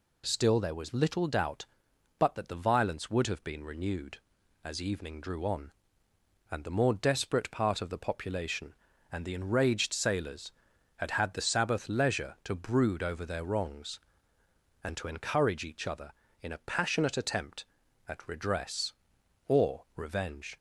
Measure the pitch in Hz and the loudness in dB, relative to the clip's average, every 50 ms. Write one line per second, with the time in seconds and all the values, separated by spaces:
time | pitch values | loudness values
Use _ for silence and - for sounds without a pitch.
0 | _ _ _ _ - - - - 123 113 110 117 98 85 80 82 85 - - 123 | _ _ _ _ -4 -4 0 4 6 6 6 6 4 0 -4 -4 -6 -4 0 0
1 | 151 156 - 175 180 156 131 107 85 76 73 _ - _ _ _ _ _ _ _ | 0 2 2 0 0 2 2 2 0 0 -4 _ -16 _ _ _ _ _ _ _
2 | _ _ _ _ 156 143 - 110 92 - 90 85 90 113 117 120 113 95 82 78 | _ _ _ _ 2 4 4 -2 -8 -6 -8 0 4 4 6 6 6 2 0 -4
3 | - - 107 123 123 - 95 - _ 82 76 76 76 78 76 80 90 101 98 85 | -6 0 2 2 2 2 -2 -4 _ -8 -8 -8 -8 -8 -6 -2 -2 -2 -2 -2
4 | 69 71 - - _ _ _ _ _ _ _ _ _ 80 78 87 87 98 101 - | -4 -8 -14 -16 _ _ _ _ _ _ _ _ _ -8 -6 -4 -2 -2 -2 -2
5 | 90 80 78 78 78 92 90 80 85 101 98 76 69 - _ _ _ _ _ _ | -4 -10 -10 -8 -6 -6 -4 -2 0 0 0 -2 -4 -14 _ _ _ _ _ _
6 | _ _ _ _ _ _ _ _ _ _ - 73 73 80 87 101 120 127 113 95 | _ _ _ _ _ _ _ _ _ _ -8 -6 -4 -2 2 4 4 4 4 4
7 | - 139 135 - - _ - 123 - - - - 113 107 101 - 98 85 90 87 | 2 2 2 2 0 _ 0 0 0 -2 -2 2 2 2 2 0 -2 -6 -6 -4
8 | - - 95 - - 95 92 90 85 78 - - - 69 - _ _ _ _ _ | -2 -4 -4 -2 -4 -4 -2 -2 -2 -2 -4 -6 -6 -10 -18 _ _ _ _ _
9 | _ _ - 85 85 90 90 90 95 95 110 127 135 131 117 104 - - - - | _ _ -8 -6 -4 -4 -4 -4 -2 2 4 4 6 4 4 2 0 -2 0 0
10 | - 113 101 90 82 71 69 71 - - _ _ _ _ _ _ _ _ _ - | 2 2 2 2 0 -4 -8 -10 -14 -14 _ _ _ _ _ _ _ _ _ -8
11 | - - - - 107 101 - 95 - - - 113 117 110 120 101 - - 104 117 | -6 -2 0 0 0 0 0 -2 -2 0 2 2 2 2 2 -2 0 -2 0 2
12 | 139 135 - - 71 67 - _ _ - 98 87 87 101 120 131 131 110 90 80 | 2 2 2 0 -4 -6 -10 _ _ -6 -6 -4 -2 2 4 4 4 4 2 0
13 | 87 87 87 82 87 80 87 82 82 87 107 107 95 73 71 71 69 - - - | -2 -4 -2 -4 -6 -6 -4 -4 -2 0 0 0 0 -2 -6 -10 -12 -12 -12 -14
14 | _ _ _ _ _ _ _ _ _ _ _ _ _ _ _ _ - 80 82 - | _ _ _ _ _ _ _ _ _ _ _ _ _ _ _ _ -8 -8 -6 -6
15 | - 80 80 80 - - - 151 147 117 90 78 - 80 78 - - - 76 - | -6 -6 -6 -6 -6 0 4 4 4 4 4 0 -6 -10 -8 -6 -6 -6 -6 -6
16 | 71 73 - _ _ _ _ _ - 85 82 - _ - - - 180 - - - | -8 -16 -18 _ _ _ _ _ -8 -8 -8 -8 _ -4 -2 -2 0 0 2 2
17 | 156 135 - 135 - - - 101 73 73 - - - _ _ _ _ _ _ _ | 2 2 0 -2 -2 0 -2 -2 -4 -4 -12 -16 -16 _ _ _ _ _ _ _
18 | _ - 85 - - - 80 76 - 101 98 82 71 - - - - - - _ | _ -12 -10 -10 -8 -10 -8 -4 0 0 0 0 -2 -6 -6 -6 -6 -6 -8 _
19 | _ _ _ _ _ _ _ _ _ - 135 143 107 73 67 - - _ _ - | _ _ _ _ _ _ _ _ _ 4 6 6 6 4 0 -8 -14 _ _ -10
20 | 80 76 98 98 95 87 73 69 - - - _ | -8 -2 -2 -2 -2 -2 -6 -10 -12 -14 -14 _